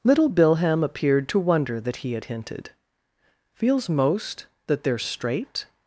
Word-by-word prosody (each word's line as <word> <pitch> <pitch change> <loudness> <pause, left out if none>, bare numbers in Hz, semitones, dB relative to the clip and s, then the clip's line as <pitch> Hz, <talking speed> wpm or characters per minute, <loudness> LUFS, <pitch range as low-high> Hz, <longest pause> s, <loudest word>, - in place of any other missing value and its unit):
Little 290 +6 +5
Bilham 165 - +4
appeared 140 -2 0
to 200 - +2
wonder 155 -10 +1
that 125 +2 -5
he 125 -2 -6
had 115 - -6
hinted. 115 -3 -10 0.8
"Feels 255 -2 0
most 155 +6 -1 0.2
that - - -1
they're - - 0
straight?" - - -4
160 Hz, 145 wpm, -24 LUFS, 135-195 Hz, 0.8 s, Little